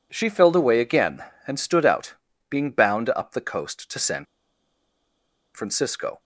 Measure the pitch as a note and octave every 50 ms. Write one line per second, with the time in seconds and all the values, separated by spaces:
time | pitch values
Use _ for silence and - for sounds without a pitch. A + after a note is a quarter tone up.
0 | _ _ - - A3 A3 G#3 - F3+ E3+ E3 F3+ D3 B2 A2+ A#2 A#2+ A#2 - D3
1 | G2+ E2 C#2 C2+ - - _ _ _ - - - - - F3 E3+ D3 B2 D#2 -
2 | - - - _ _ _ _ _ _ _ C#3+ C#3+ D3 C#3+ A#2+ - G#2+ G2+ G#2 G#2+
3 | A#2 C3 - - F#2+ _ - A#2+ - - - F#2+ D2 - - - - _ - -
4 | - - D#2+ C#2+ C#2+ _ _ _ _ _ _ _ _ _ _ _ _ _ _ _
5 | _ _ _ _ _ _ _ _ _ _ _ - A2 G2+ - - C#3 A#2+ - -
6 | - - - - -